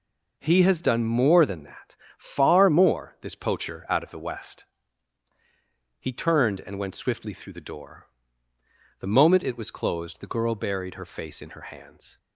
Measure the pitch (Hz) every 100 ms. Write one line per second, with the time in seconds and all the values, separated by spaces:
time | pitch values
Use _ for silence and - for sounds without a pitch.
0 | _ _ _ _ 151 180 180 165 139 117
1 | 113 117 135 175 127 85 71 - - _
2 | - _ - - 139 180 196 156 185 82
3 | 69 _ 98 - 117 92 - 82 - 87
4 | 82 80 82 78 - - _ _ _ _
5 | _ _ _ _ _ _ _ _ _ _
6 | 131 127 165 160 117 98 - 98 98 -
7 | - 120 110 95 - 87 78 78 71 85
8 | _ _ _ _ _ _ _ _ _ _
9 | 98 113 160 185 143 117 107 - 107 85
10 | 85 - 101 117 117 110 104 98 92 -
11 | 92 - 80 - 80 80 - 76 71 73
12 | - - _